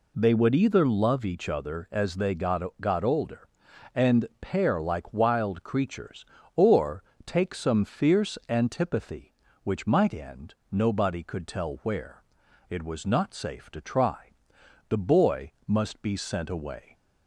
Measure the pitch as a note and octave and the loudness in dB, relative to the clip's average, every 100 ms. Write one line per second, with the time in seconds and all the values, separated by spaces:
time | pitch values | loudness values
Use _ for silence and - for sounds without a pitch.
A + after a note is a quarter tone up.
0 | _ - A#2 A2+ A#2 C3+ A3 G3 C#3+ G#2 | _ 2 4 6 4 6 4 4 4 4
1 | A2 C3+ G#2 F2 - D2 C#2+ E2 E2+ G#2 | 2 2 -2 -6 -4 -6 -4 -8 -6 -4
2 | G2+ F2+ G2+ F2+ F2+ F2+ F2+ - G#2 F2 | -2 -2 -2 -2 -2 -2 -4 -4 -2 0
3 | G#2+ D3+ G#2+ - - _ _ - - A#2+ | 0 0 -4 -12 -20 _ _ -20 -8 0
4 | B2+ A#2+ - _ - F#3+ F3+ F2 D#2+ F2 | 4 4 2 _ -6 -2 0 0 -2 -4
5 | - G#2+ A2+ A#2+ G#2 F2 - C3+ C3 - | -4 0 2 2 -2 -6 -4 -4 -4 -8
6 | - - - - - - G#3 D#3+ D2 E2+ | -16 -18 -20 -20 -6 4 6 6 4 -8
7 | _ _ - E3+ F#3 - C#3 A2 G2+ - | _ _ -4 -2 -2 -2 0 2 0 0
8 | C#3+ F#3+ G#3 - - A#2 A#2+ - F3 - | 2 2 0 -8 -4 0 0 -2 -4 -4
9 | - C#2+ - _ _ _ - F#2+ - D3+ | -6 -14 -14 _ _ _ -4 -4 0 2
10 | G#3 D#2+ C2+ C2 D#2+ _ _ G2 A2+ G#2 | 2 -2 -12 -14 -18 _ _ 0 2 2
11 | G2 F2 E2+ F#2+ E2 - E2 C#2+ A2 G2 | 0 -2 -6 -10 -8 -6 -6 -4 -4 -4
12 | D2 - _ _ _ _ _ F2 D#2 D#2+ | -6 -18 _ _ _ _ _ -8 -6 -6
13 | F#2+ C3 F#3+ - D#2 C2+ - D#2 - C3 | -2 0 -2 -8 -10 -10 -14 -14 -4 0
14 | A#2+ - - _ _ _ - _ _ A2 | 0 0 -18 _ _ _ -20 _ _ -4
15 | F2+ E3+ C#3 C2+ C#2 _ - G#2+ G#2+ - | 2 4 4 0 -8 _ -2 0 0 -6
16 | G#2+ G2 - F#2+ E2+ F2 D2 B1+ _ _ | -6 -6 -4 -6 -4 -6 -8 -12 _ _
17 | _ _ | _ _